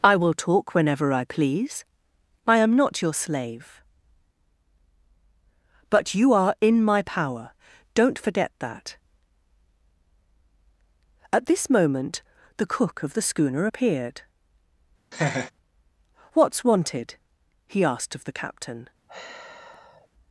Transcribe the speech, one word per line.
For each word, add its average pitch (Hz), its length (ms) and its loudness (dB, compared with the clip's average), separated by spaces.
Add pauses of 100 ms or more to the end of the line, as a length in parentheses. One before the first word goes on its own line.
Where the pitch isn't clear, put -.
"I 202 120 8
will 170 180 2
talk - 400 0
whenever 147 400 2
I 131 120 0
please. 160 600 -2 (640)
I 226 100 6
am 226 180 4
not 269 280 2
your 165 100 0
slave." 127 720 -8 (2000)
"But - 240 2
you 247 180 4
are 196 280 4
in 226 220 4
my 208 200 2
power, 131 500 -6 (420)
don't 233 240 2
forget - 420 -2
that." 120 360 -12 (2250)
At 233 160 0
this - 220 -2
moment 160 540 0 (360)
the 208 80 -2
cook - 360 -4
of 143 100 -8
the 220 80 -4
schooner 151 460 -2
appeared. 160 580 -4 (2000)
"What's - 320 2
wanted?" 180 500 0 (520)
he 196 180 0
asked 127 300 -4
of - 100 -16
the 135 80 -10
captain. 120 560 -14 (1400)